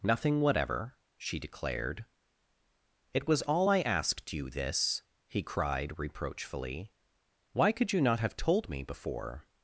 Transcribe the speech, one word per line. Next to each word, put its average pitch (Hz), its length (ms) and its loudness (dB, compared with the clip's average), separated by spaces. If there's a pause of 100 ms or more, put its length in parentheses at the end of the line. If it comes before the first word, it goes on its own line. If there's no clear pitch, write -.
"Nothing 147 380 2
whatever," 120 560 2 (200)
she - 220 -6
declared. - 640 -4 (1080)
"It 139 140 0
was 151 160 4
all 175 260 4
I 196 140 4
asked - 500 -2
you, 69 180 -4
this," 67 520 -2 (260)
he 104 140 -2
cried 73 560 -2
reproachfully. 73 960 -6 (600)
"Why 156 200 4
could 220 200 0
you 190 80 2
not 117 200 4
have 107 160 0
told 190 340 2
me 67 140 -4
before?" 60 600 -6 (180)